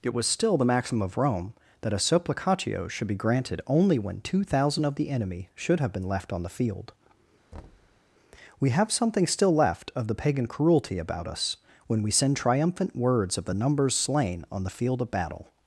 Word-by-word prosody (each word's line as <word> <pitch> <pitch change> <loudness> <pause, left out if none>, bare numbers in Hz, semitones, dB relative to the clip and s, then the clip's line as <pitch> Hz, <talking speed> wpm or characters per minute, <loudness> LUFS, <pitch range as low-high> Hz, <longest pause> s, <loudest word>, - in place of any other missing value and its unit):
It 120 -1 -3
was 120 -1 0
still 220 - +3
the 130 - +2
maxim 125 -2 +1
of 95 -1 -5
Rome 115 -7 0 0.3
that 110 - -3
a" - - 0
Supplicatio" 185 +2 0
should 115 - -5
be 100 -2 -4
granted 125 +3 0
only 160 +2 +4
when 100 -1 -7
two 185 - 0
thousand 145 -2 +1
of 145 -1 -1
the 150 0 -3
enemy 95 -9 -5
should 170 +1 0
have 130 -4 -2
been 95 -2 -6
left 95 -2 -4
on 85 - -4
the 85 - -7
field. 110 -2 -5 1.7
We 135 - +4
have 210 - +2
something 210 -7 +2
still 185 +1 +4
left 155 -1 +2
of 125 -4 -4
the 115 - -2
Pagan 140 -1 0
cruelty 145 - +2
about 80 - -6
us - - -2 0.3
when 110 -2 0
we 105 0 -2
send 135 +5 +4
triumphant 165 +10 +1
words 120 -7 +1
of - - -6
the 90 - -4
numbers 135 +5 +2
slain 130 - 0
on 100 - -5
the 95 - -5
field 125 +4 -2
of 120 - -5
battle. - - -6
125 Hz, 200 wpm, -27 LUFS, 105-150 Hz, 1.7 s, only